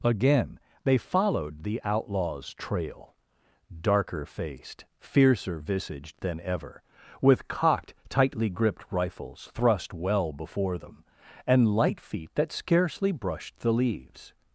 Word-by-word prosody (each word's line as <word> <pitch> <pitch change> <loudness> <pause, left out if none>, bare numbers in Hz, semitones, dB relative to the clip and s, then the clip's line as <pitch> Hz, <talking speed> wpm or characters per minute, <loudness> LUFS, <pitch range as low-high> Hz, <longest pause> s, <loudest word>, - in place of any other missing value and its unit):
Again 120 +3 +3 0.2
they 135 -1 +5
followed 115 - 0
the 105 +5 -3
outlaw's 100 -8 -2
trail - - -6 0.7
darker 100 +2 +1
faced, - - -9
fiercer 125 -11 +4
visaged 80 -3 -6
than 85 -3 -4
ever, 90 -2 -6 0.4
with 135 -1 +6
cocked, - - +1
tightly 130 -5 +2
gripped 110 +3 -1
rifles 90 0 -5
thrust 115 -6 +2
well 90 -1 0
before 90 +5 -3
them, - - -18 0.4
and 125 -4 +6
light 115 - +2
feet 80 - -9
that 155 +2 +1
scarcely 180 +3 +2
brushed 95 - -6
the 115 -1 +2
leaves. 115 - -2
105 Hz, 120 wpm, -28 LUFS, 90-130 Hz, 0.7 s, with